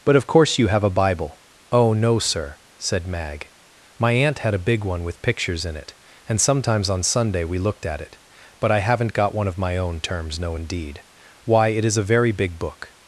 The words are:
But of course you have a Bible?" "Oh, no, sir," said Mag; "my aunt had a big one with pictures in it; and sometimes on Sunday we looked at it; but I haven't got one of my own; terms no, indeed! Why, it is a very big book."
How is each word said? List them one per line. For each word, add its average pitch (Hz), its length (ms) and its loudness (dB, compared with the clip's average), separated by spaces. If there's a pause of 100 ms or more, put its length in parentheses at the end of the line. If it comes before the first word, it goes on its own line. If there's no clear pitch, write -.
But 143 120 4
of 131 100 4
course - 320 4
you 117 100 4
have 101 160 2
a 104 60 2
Bible?" 92 520 0 (300)
"Oh, 120 220 4
no, 117 240 2
sir," 78 400 -4 (200)
said 87 280 -4
Mag; 80 440 -8 (500)
"my 117 140 2
aunt 135 260 2
had 110 160 0
a 95 40 -2
big 107 240 0
one 90 200 -4
with 85 180 -8
pictures 90 440 -4
in 80 100 -6
it; - 180 -14 (340)
and 110 140 0
sometimes 120 480 0
on 92 140 0
Sunday 101 400 -2
we 87 160 -4
looked 101 260 -2
at 76 160 -6
it; - 160 -16 (420)
but 110 120 0
I 107 80 4
haven't 113 340 0
got 104 220 0
one 104 120 0
of 90 100 -4
my 90 200 -2
own; 87 240 -2
terms 80 380 -6
no, 85 160 -4
indeed! 80 500 -8 (400)
Why, 110 260 4
it 110 140 0
is 110 140 2
a 107 60 0
very 117 280 4
big 92 280 -2
book." - 340 -8 (160)